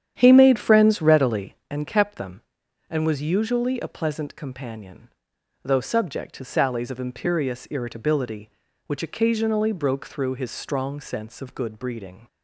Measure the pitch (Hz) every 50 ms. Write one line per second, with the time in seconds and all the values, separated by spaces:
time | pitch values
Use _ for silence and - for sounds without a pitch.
0 | _ _ _ - - 254 254 262 262 269 247 - - - 214 214 214 214 208 -
1 | 160 156 156 151 139 123 113 104 98 - _ _ _ _ 147 147 151 - - 214
2 | 208 208 _ - 101 92 92 95 _ _ _ _ _ _ _ _ _ _ 165 160
3 | 156 160 151 135 147 156 175 208 220 214 247 240 240 247 262 - - 185 _ -
4 | 160 156 147 - 147 143 - - 156 135 123 - 127 117 113 110 101 92 90 -
5 | - - _ _ _ _ _ _ _ _ _ _ _ 131 135 131 - - - 226
6 | 214 151 - 87 78 - - - 131 - - 165 143 131 123 120 120 117 127 120
7 | 127 127 123 - - 175 175 165 143 131 123 - - - 151 135 120 117 - -
8 | 110 151 156 143 127 113 113 104 107 _ _ _ _ _ _ _ _ _ 147 -
9 | 170 - - - 226 226 233 214 226 220 220 214 214 220 214 160 143 135 131 135
10 | - - - - 135 131 131 120 131 120 - - - - 143 135 131 139 143 147
11 | - - - 110 107 - - - 135 123 - - 123 110 107 107 - 123 120 113
12 | 98 92 90 101 113 _ _ _